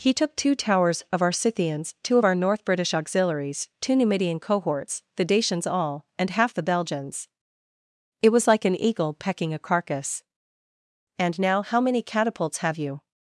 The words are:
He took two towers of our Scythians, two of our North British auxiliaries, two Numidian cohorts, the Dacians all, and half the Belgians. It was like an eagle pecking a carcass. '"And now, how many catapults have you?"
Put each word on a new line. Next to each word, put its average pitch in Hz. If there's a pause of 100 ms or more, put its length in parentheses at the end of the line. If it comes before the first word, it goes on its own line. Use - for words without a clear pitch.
He 262
took 302
two 277
towers 180
of 180
our 180
Scythians, 165
two 247
of 233
our 190
North 185
British 180
auxiliaries, 156 (140)
two 262
Numidian 196
cohorts, 165 (140)
the 185
Dacians 196
all, 151 (120)
and 185
half 226
the 170
Belgians. 156 (920)
It 220
was 226
like 220
an 185
eagle 175
pecking 170
a 156
carcass. 160 (960)
'"And 175
now, 190
how 233
many 247
catapults 220
have 160
you?" 143 (220)